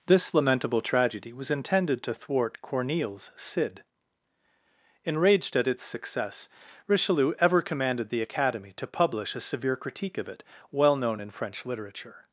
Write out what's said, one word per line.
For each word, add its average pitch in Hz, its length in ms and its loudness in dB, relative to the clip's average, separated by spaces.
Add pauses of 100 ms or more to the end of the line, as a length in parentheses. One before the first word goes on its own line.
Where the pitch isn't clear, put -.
This 185 260 6
lamentable 131 480 4
tragedy 117 500 0
was 131 200 -8
intended 147 520 0
to 117 100 -4
thwart 123 480 -2
Corneille's 127 760 -4
"Cid." 104 480 -4 (1200)
Enraged 170 500 2
at 123 120 2
its 123 160 -2
success, - 680 -8 (380)
Richelieu 170 520 2
ever 175 220 6
commanded 127 480 -2
the 117 120 -2
Academy 110 580 -2
to 127 100 -8
publish 113 480 -2
a - 40 -6
severe 131 360 -4
critique - 420 -8
of 95 100 -6
it, 95 160 -14 (280)
well 143 240 4
known 117 260 -2
in 104 100 -12
French - 340 -8
literature. 110 680 -10